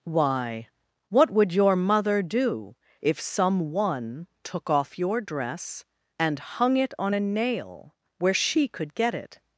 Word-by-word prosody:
Why, 130 -8 -1 0.4
what 275 +10 +6
would 210 -4 +4
your 195 0 +5
mother 205 +2 +2
do 180 - -2 0.3
if 155 +1 +1
some 185 -5 0
one 160 - -3 0.2
took 175 -2 -8
off 145 -2 +1
your 195 +7 -1
dress, 150 - -7 0.3
and 160 -3 0
hung 245 - +1
it 265 -1 0
on 195 +1 0
a 205 - +1
nail 205 - -3 0.2
where 185 +2 +3
she 290 +9 +3
could 155 - -9
get 235 +1 +1
it?" - - -11
185 Hz, 150 wpm, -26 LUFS, 150-210 Hz, 0.4 s, what